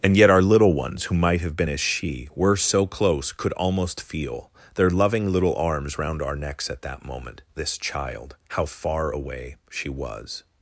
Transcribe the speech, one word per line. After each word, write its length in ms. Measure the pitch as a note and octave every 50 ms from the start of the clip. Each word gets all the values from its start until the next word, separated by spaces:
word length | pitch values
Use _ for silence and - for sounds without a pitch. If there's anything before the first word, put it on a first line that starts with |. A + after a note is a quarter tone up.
| -
And 140 | G2 G2
yet 120 | G2+ G#2 G2+
our 100 | F#2+ F#2+
little 320 | F#2 G2 A2 A2 A2 G2 D#2+
ones 320 | C#2 B1+ A#1+ - - -
who 100 | - F2+
might 260 | E2+ F2 F2 F2+ E2+
have 140 | E2 E2 D2+
been 140 | D#2+ E2+
as 140 | C#2+ D2 C#2+
she, 480 | - - - - - D#2+ C#2 B1 A#1+ C#2+ -
were 220 | D2 F#2 G2 G2+
so 320 | G2 - - - G2 F#2+
close 460 | F#2 - - G#2+ F#2+ D#2+ C#2+ C2+ - -
could 180 | - - G2+ -
almost 480 | - F2+ F#2 F#2 F#2+ F2+ E2+ - -
feel 480 | - - - D#2 D2 B1+ A#1+ A#1+ - - _ - - - -
their 140 | - F#2+ F2+
loving 400 | F2 F#2+ G2+ G2+ A2+ A2 G#2 G2
little 260 | F#2 F#2 F#2 F2 -
arms 420 | - D#2+ E2+ D#2 C#2+ C#2 C#2+ -
round 240 | - D2+ D2+ D#2+ -
our 160 | C2+ C#2 D2
necks 320 | D2 D2 C#2+ C#2 - - -
at 140 | B1 - -
that 200 | C2+ C2 - -
moment 380 | C2 C2 B1+ B1 A#1 A1 - _ _ _
this 220 | - D2+ - -
child, 600 | - - - - C#2+ C#2+ B1+ A1+ G#1+ B1 C#2+ - _ _ _
how 160 | - - D#2
far 460 | D2+ - - - E2 D#2 D#2+ D#2+ D2
away 460 | - D2 C2+ C2 B1+ B1+ B1 C2 C#2+ _ _ _
she 180 | - - - D2
was! 540 | C#2 C#2 C#2 A#1 G#1+ G#1 - - - - _ _ _ _